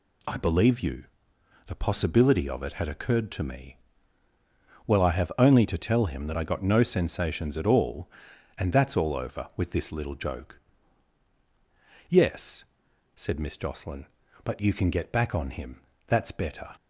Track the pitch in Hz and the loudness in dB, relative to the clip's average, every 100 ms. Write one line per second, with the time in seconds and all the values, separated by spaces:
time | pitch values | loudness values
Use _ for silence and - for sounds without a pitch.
0 | _ _ - - 85 82 117 120 82 62 | _ _ -8 -2 2 4 4 4 -4 -6
1 | - _ _ _ _ _ - - - 101 | -14 _ _ _ _ _ -14 -4 -2 0
2 | 90 117 127 107 67 67 71 - 80 76 | 2 6 6 4 0 -6 -8 -6 -6 -4
3 | - 117 110 - 71 64 67 - _ _ | -2 -2 -2 -6 -6 -8 -16 -20 _ _
4 | _ _ _ _ _ _ _ - - 101 | _ _ _ _ _ _ _ -16 2 4
5 | 90 82 87 - 131 131 104 85 - 117 | 4 2 -2 4 6 6 4 -2 0 0
6 | 101 67 76 82 80 87 95 110 117 95 | 0 -4 -6 -4 -4 -2 2 4 4 0
7 | 85 - 85 - 78 76 92 123 64 64 | -2 -2 -4 -2 -6 -2 2 2 0 -6
8 | - - - - _ - 90 131 139 - | -14 -18 -20 -20 _ -4 0 2 2 0
9 | 78 69 64 - 65 - 90 78 - 78 | 0 -2 -6 -10 -10 -6 -2 -2 -4 -6
10 | 69 69 80 64 76 - _ _ _ _ | -8 -6 -6 -8 -12 -20 _ _ _ _
11 | _ _ _ _ _ _ _ _ _ - | _ _ _ _ _ _ _ _ _ -20
12 | _ 180 131 - - - - _ _ _ | _ 4 4 0 -6 -6 -14 _ _ _
13 | _ - - 73 73 - - - 80 71 | _ -10 -6 -4 -6 -6 -8 -8 -12 -12
14 | 73 _ _ _ - - 104 - 90 85 | -14 _ _ _ -8 0 0 2 0 0
15 | 80 117 117 85 67 69 64 64 _ _ | -2 -2 -2 -2 -6 -10 -12 -16 _ _
16 | _ 113 - - 82 - - - | _ 0 0 -6 -8 -8 -16 -16